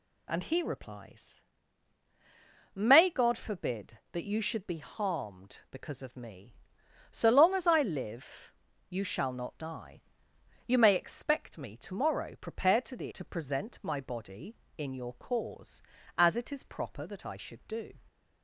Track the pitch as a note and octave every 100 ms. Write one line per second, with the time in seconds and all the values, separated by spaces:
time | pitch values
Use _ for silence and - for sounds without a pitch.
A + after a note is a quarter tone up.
0 | _ _ - E3 - F4 C#4+ C3+ - G#2
1 | F#2+ A2 - - _ _ _ _ _ _
2 | _ _ _ - - - _ F#3+ A3 C#4+
3 | F#4 - A#3+ A#3 - G3 C#3 A2+ - -
4 | _ E3+ F3+ G#3+ G#3+ G#3+ - E3 - -
5 | G3+ D#3+ A2 F#2 F#2+ - _ C3 - C#3
6 | C3 - A#2+ F#2 G2+ - - _ _ -
7 | - - A3+ B3+ E4+ F#4+ F4 D#4+ A#3+ D3+
8 | A2+ A#2 - - - _ _ _ _ F3+
9 | G3 - C3+ B2+ B2 _ D#3+ C#3+ C#2+ C#2+
10 | _ _ _ _ - - - A#3+ A3 F#3+
11 | - - - D4+ - - B2 A2 - F#3+
12 | D4 G#3+ E2+ - - - F#3 A3 - A3
13 | C#3 - F3+ F3+ C3+ C#3 G#3 - F3 C#3+
14 | C3 A#2+ G#2 G2 E3+ - _ - C#3+ C3
15 | B2 - - A#3+ A#2+ - - - - -
16 | - - E3+ E3 - C#4+ - - A#2+ -
17 | E3+ G3+ A2 G2 - A#2 - A3+ D#3 -
18 | - _ _ _